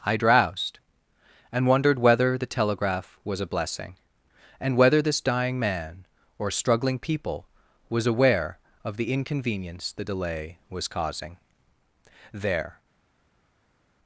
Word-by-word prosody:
I - - +1
drowsed, - - +4 0.7
and 125 +1 +1
wondered 135 +1 +5
whether 125 +2 +5
the 130 - -4
telegraph 100 -6 -2
was 100 -2 -4
a - - -3
blessing, 90 +1 -5 0.6
and 130 -2 -1
whether 130 +4 +7
this 150 -1 +1
dying 125 0 -1
man, 90 -4 -4 0.3
or - - -3
struggling 130 +2 +1
people, 155 +3 -5 0.4
was 115 0 -1
aware 125 +2 +3 0.3
of 105 - -6
the 115 +2 -2
inconvenience 120 - -4
the 105 - -9
delay 85 -4 -6
was - - -4
causing. 85 +5 -6 0.9
There - - -4
120 Hz, 120 wpm, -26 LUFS, 95-130 Hz, 0.9 s, whether